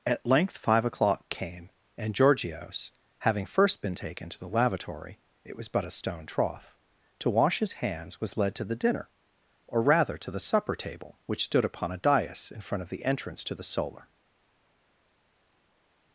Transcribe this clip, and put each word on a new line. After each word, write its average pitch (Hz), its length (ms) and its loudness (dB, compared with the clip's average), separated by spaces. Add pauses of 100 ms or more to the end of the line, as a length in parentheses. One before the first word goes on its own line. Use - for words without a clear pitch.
At 123 220 -2
length 139 320 4
five 113 260 4
o'clock 104 460 2
came, 87 400 -8 (260)
and 107 200 -4
Georgios - 760 2 (280)
having 104 260 2
first - 380 2
been 95 100 -2
taken 87 360 -8
to - 100 -10
the 92 100 -10
lavatory, 92 720 -2 (260)
it - 100 -12
was 117 120 -8
but 92 180 0
a 87 60 -6
stone 82 340 -4
trough, - 500 -4 (440)
to - 100 0
wash 120 300 2
his 208 240 0
hands, 85 380 -6
was - 160 -2
led 98 180 2
to 107 100 -4
the 113 120 -2
dinner, - 340 -2 (560)
or 117 160 2
rather 147 340 4
to - 140 -8
the 95 80 -4
supper - 380 2
table, - 500 -10
which 107 160 -2
stood 120 220 4
upon 87 260 -2
a 92 60 -4
dais 127 560 2
in 110 80 -10
front 95 220 -4
of 85 80 -10
the - 140 -6
entrance 131 400 -2
to - 100 -4
the 87 80 -8
solar. - 460 -4 (2000)